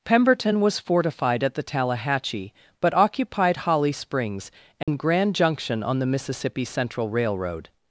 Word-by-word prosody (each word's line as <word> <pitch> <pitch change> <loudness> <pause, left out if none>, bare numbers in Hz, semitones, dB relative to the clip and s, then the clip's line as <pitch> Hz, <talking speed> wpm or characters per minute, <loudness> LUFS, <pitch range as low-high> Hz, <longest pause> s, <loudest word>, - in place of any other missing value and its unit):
Pemberton 230 -3 +4
was 210 0 +3
fortified 155 -8 0
at 135 -2 +1
the 150 - -4
Tallahatchie, 125 -6 -2 0.3
but 175 -1 +3
occupied 200 -5 +3
Holly 150 -4 +2
Springs 115 -8 -5 0.3
and 150 -2 -3
Grand 180 +7 +2
Junction 150 -10 +1
on 130 +4 -1
the 130 0 -1
Mississippi 135 -1 -3
Central 120 -3 -3
railroad. 95 -8 -3
135 Hz, 135 wpm, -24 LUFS, 120-175 Hz, 0.3 s, Pemberton